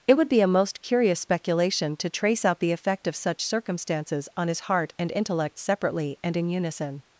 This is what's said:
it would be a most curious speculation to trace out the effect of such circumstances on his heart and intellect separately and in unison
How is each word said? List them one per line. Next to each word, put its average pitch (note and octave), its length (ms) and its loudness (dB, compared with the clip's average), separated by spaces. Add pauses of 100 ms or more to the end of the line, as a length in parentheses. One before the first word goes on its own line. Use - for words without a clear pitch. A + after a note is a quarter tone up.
it B3+ 80 8
would D4+ 140 4
be B3+ 120 6
a F#3+ 80 6
most F#3 340 2
curious A#3+ 380 2
speculation E3+ 760 0
to F3 120 -4
trace G#3+ 360 0
out F3 140 2
the E3+ 120 2
effect F#3+ 340 -2
of D#3 100 -2
such - 280 -4
circumstances E3 920 -4
on F3 120 -2
his E3 140 -2
heart F3 360 -2
and E3+ 160 -2
intellect E3+ 440 -2
separately E3 640 -2
and E3+ 140 -2
in E3+ 140 0
unison D#3 520 -4 (180)